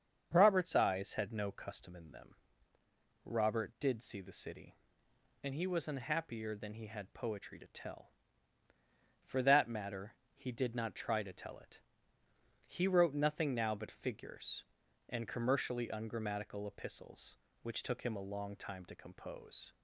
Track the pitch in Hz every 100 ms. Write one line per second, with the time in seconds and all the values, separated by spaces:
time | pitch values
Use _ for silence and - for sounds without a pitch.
0 | _ _ _ 165 208 190 - 131 107 95
1 | 98 - 107 110 101 - - - 90 87
2 | 80 58 - - _ _ _ _ _ _
3 | _ _ - 113 107 113 101 _ 139 113
4 | - 104 92 - - 85 92 - _ _
5 | _ _ _ _ 139 139 185 180 156 139
6 | 120 156 - 113 110 104 107 110 107 107
7 | 98 - 117 104 - 90 90 - 101 -
8 | - _ _ _ _ _ _ _ _ _
9 | _ _ - 131 127 143 123 113 101 98
10 | 104 - _ _ 127 117 123 120 113 -
11 | - 110 98 90 - - - - _ _
12 | _ _ _ _ _ _ - - 190 180
13 | 170 143 147 - 151 120 110 107 107 -
14 | 131 113 101 - - - - _ _ _
15 | - 120 113 123 120 135 - 120 117 107
16 | 110 117 107 104 104 104 104 - 104 -
17 | 90 - - - _ _ 117 - - 123
18 | 123 104 98 101 101 104 - 95 87 -
19 | - 92 - - - - - _